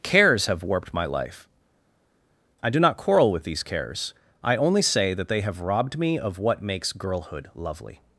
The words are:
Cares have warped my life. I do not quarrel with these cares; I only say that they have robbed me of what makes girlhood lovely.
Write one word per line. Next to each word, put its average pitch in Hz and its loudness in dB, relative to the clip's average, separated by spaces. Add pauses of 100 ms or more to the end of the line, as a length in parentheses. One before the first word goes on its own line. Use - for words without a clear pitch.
Cares 175 4
have 90 -2
warped 92 -2
my 85 0
life. 69 -6 (1160)
I 120 0
do 139 0
not 165 4
quarrel 165 6
with 82 -2
these 80 -6
cares; 73 -6 (300)
I 120 2
only 180 2
say 95 2
that 92 -4
they 107 0
have 92 -6
robbed 113 -2
me 165 0
of 95 -4
what 113 0
makes 98 -4
girlhood 87 -6
lovely. 76 -10 (180)